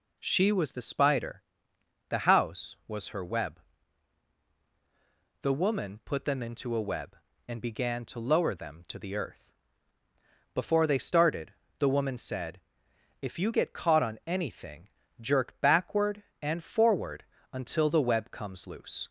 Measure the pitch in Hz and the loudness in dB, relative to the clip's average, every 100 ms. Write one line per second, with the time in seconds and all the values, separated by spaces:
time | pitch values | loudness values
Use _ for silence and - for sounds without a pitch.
0 | _ _ - - 196 202 156 - - - | _ _ -2 2 2 2 0 -2 -4 2
1 | 143 139 85 - _ _ _ _ _ _ | 4 4 -2 -10 _ _ _ _ _ _
2 | _ 113 165 185 87 - - - - 107 | _ 0 6 4 4 -6 -10 -12 -8 -4
3 | - 104 90 113 90 78 _ _ _ _ | -2 -4 -2 -2 -2 -6 _ _ _ _
4 | _ _ _ _ _ _ _ _ _ _ | _ _ _ _ _ _ _ _ _ _
5 | _ _ _ _ 139 139 196 214 101 104 | _ _ _ _ -2 0 0 0 -4 -10
6 | - 139 - 135 120 117 123 113 101 82 | -6 -4 -2 -2 -4 -6 -2 -2 0 -4
7 | 73 - _ _ - 113 117 110 120 120 | -6 -14 _ _ -10 -6 -4 -2 -2 -2
8 | 123 123 117 160 156 92 80 80 90 - | -6 -6 2 2 2 -2 -8 -12 -12 -10
9 | 98 101 95 - _ _ _ _ _ _ | -4 -4 -4 -10 _ _ _ _ _ _
10 | _ _ _ _ _ - - 160 156 135 | _ _ _ _ _ -6 2 2 4 2
11 | - 170 170 87 80 _ _ _ 139 139 | 2 4 4 2 -12 _ _ _ 2 2
12 | 139 127 - 101 82 85 _ _ _ _ | 0 -4 -4 -4 -4 -10 _ _ _ _
13 | _ _ 131 - 202 220 165 - 170 156 | _ _ -8 -2 0 0 -2 -2 4 4
14 | 117 110 - 190 151 - 82 73 87 _ | 4 -4 -6 -4 -4 -8 -12 -12 -18 _
15 | _ - 113 139 123 _ 139 165 - 208 | _ -12 0 0 0 _ 4 4 2 -2
16 | 208 208 _ _ 147 170 - - 226 170 | -2 -4 _ _ -4 -4 -4 4 4 4
17 | 87 73 - _ _ 131 127 - 156 156 | -2 -8 -14 _ _ -8 -2 0 2 4
18 | 120 113 107 - 101 92 95 80 - - | 4 2 0 -8 -8 -6 -6 -8 -6 -6
19 | - | -4